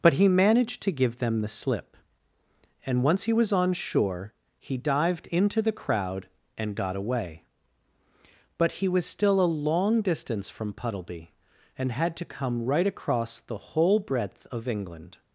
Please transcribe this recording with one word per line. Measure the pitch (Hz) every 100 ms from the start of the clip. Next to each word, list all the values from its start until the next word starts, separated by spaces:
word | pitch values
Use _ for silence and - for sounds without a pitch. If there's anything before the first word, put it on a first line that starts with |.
But | 170
he | 143 196
managed | 185 196 233 240 -
to | -
give | 139 123 117
them | 120 113
the | 107
slip; | - - 104 - - _ _ _ _ _ _ _ _
and | - 127
once | 131 185
he | -
was | 226 226
on | 196 180
shore, | 180 - 143 101 90 104 _ _ _
he | -
dived | 127 147 143 170 170 -
into | 170 202 220
the | 214
crowd | 214 - 110 92 95 - _ _ -
and | 107
got | 101 95
away. | 95 104 123 90 80 _ _ _ _ _ _ _ _ - _ _ -
But | 165
he | - 190
was | 180
still | - - 208 196
a |
long | 180 156 147 165 202 226
distance | 202 160 - 107 98
from | - 107
Puddleby | - 120 101 87 87 82 _ _ _ _ -
and | 131
had | 117 170 165
to | -
come | - 131 120 117
right | 151 190
across | - - 123 117 -
the | - 107
whole | - 156 170 208
breadth | 214 131 101 _ -
of | 120 120
England. | 104 92 82 85 - _